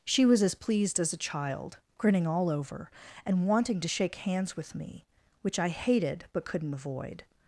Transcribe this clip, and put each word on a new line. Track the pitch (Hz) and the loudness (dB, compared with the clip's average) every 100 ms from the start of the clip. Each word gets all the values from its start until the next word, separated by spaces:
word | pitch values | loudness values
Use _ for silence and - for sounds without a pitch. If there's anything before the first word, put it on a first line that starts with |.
She | - - | 0 4
was | 254 240 | 6 8
as | 196 | 6
pleased | - - 214 202 - | 0 0 0 2 0
as | 165 | -2
a | 170 | -2
child, | - 151 143 135 - - _ - | -6 -4 -4 -6 -10 -14 _ 0
grinning | 220 196 | 4 4
all | 165 170 175 | 2 0 0
over, | 147 139 - - - - - | 0 -4 -12 -14 -18 -20 -12
and | - 185 185 | 0 2 4
wanting | 220 240 190 | 2 2 -2
to | |
shake | 165 - 185 - | -4 -2 -2 -2
hands | 196 185 190 | -4 -4 -4
with | - 156 | -8 -10
me, | - 156 - _ _ _ _ | -12 -12 -14 _ _ _ _
which | 196 - | -4 -2
I | 175 | -2
hated | 165 - 247 147 151 - | 0 2 2 2 -4 -6
but | 180 | -6
couldn't | - 175 151 | -4 -4 -4
avoid. | 139 139 131 - 165 - _ | -6 -6 -8 -8 -12 -18 _